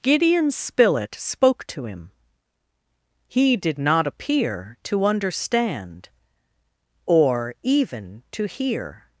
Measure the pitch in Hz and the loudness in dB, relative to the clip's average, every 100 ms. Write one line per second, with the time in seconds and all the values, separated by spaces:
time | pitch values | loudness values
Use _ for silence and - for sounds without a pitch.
0 | 254 294 330 339 302 - - - 226 135 | 2 4 4 4 2 -2 -12 -4 -2 -2
1 | - - - - 262 262 - - 117 87 | -6 -10 -12 2 2 2 -8 -10 -8 -10
2 | 87 _ _ _ _ _ _ _ _ _ | -14 _ _ _ _ _ _ _ _ _
3 | _ _ _ 247 269 240 165 143 143 165 | _ _ _ 2 4 2 0 0 2 2
4 | 156 - - 294 156 95 98 120 - 202 | 2 -4 -2 0 0 -4 -10 -14 -4 0
5 | 202 208 196 - - 233 233 131 90 85 | 2 0 -2 -4 -2 0 0 -4 -8 -16
6 | - _ _ _ _ _ _ _ _ _ | -20 _ _ _ _ _ _ _ _ _
7 | - 165 147 120 120 - 254 285 247 117 | 4 4 6 2 -4 -6 0 0 0 -6
8 | 92 104 _ - 208 - 269 175 82 - | -10 -16 _ -6 -6 -4 -4 -4 -6 -14
9 | _ _ | _ _